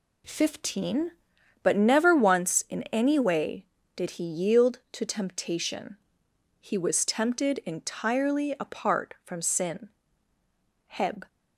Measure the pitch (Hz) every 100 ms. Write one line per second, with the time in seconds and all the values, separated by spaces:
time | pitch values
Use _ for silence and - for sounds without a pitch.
0 | _ _ - - 302 - - 196 175 240
1 | 339 _ _ _ _ _ 190 196 214 285
2 | 349 330 208 180 180 - - 180 - -
3 | 254 302 226 160 151 - _ _ _ -
4 | 175 - 170 160 190 233 247 247 _ -
5 | 208 214 190 - - 170 - - - 202
6 | _ _ _ _ _ _ - 202 170 -
7 | - - 226 240 277 277 - 160 - -
8 | 220 254 277 285 294 - 208 - 214 175
9 | - - - 175 - - 180 190 202 _
10 | _ _ _ _ _ _ _ _ _ -
11 | 196 190 - _ _